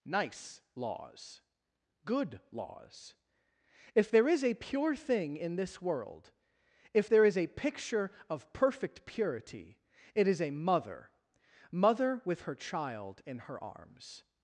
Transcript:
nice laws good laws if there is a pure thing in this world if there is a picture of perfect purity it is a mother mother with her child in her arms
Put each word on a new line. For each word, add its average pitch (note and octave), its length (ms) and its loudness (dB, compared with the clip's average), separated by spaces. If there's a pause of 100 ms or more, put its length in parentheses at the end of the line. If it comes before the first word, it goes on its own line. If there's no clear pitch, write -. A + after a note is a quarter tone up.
nice D#3 580 -6 (140)
laws - 640 -10 (640)
good G3 340 -4 (120)
laws - 640 -12 (800)
if G#3+ 160 4
there A3+ 180 6
is D#4 160 4
a A#3+ 120 2
pure D4 400 -2
thing F3 420 -2
in E3+ 200 -4
this F#3 240 -6
world B2+ 500 -6 (640)
if G#3 160 4
there A3 160 8
is G3+ 120 6
a E3+ 120 0
picture A3 640 -4 (180)
of D3+ 240 -10
perfect - 520 0
purity B2 760 -6 (360)
it G#3 120 4
is F#3 140 2
a D#3 100 0
mother C#3+ 600 0 (600)
mother A#3 520 4
with F3 180 -2
her D3+ 140 -6
child A2+ 720 -8
in B2 140 -10
her B2+ 220 -12
arms - 640 -16 (200)